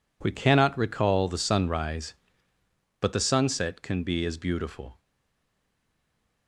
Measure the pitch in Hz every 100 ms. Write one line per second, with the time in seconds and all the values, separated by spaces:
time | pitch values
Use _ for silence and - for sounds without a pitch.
0 | _ _ 110 - 131 139 135 131 110 -
1 | 104 95 95 85 - 104 90 82 78 80
2 | 78 - _ _ _ _ _ _ _ _
3 | 98 101 - 131 135 - 85 - - 92
4 | 87 82 85 82 90 87 78 - 65 -
5 | _ _ _ _ _ _ _ _ _ _
6 | _ _ _ _